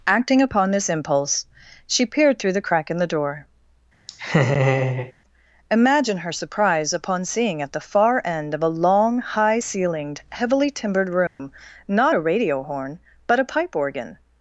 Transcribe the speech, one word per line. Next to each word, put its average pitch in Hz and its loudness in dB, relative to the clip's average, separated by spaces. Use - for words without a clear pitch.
Acting 247 4
upon 202 2
this 196 0
impulse, 147 -2
she - 0
peered 294 2
through 190 -2
the 196 -2
crack 165 -2
in 170 -2
the 180 0
door. 147 -4
Imagine 233 2
her 170 -8
surprise 165 0
upon 180 -4
seeing 185 -2
at 135 -8
the 151 -4
far 233 2
end 156 -4
of 151 -2
a 165 0
long, 202 4
high 220 0
ceilinged, 165 -4
heavily 277 0
timbered 190 -2
room, 175 -2
not 240 2
a 190 2
radio 160 0
horn, 139 -8
but 240 2
a 254 -4
pipe 339 -2
organ. 139 -4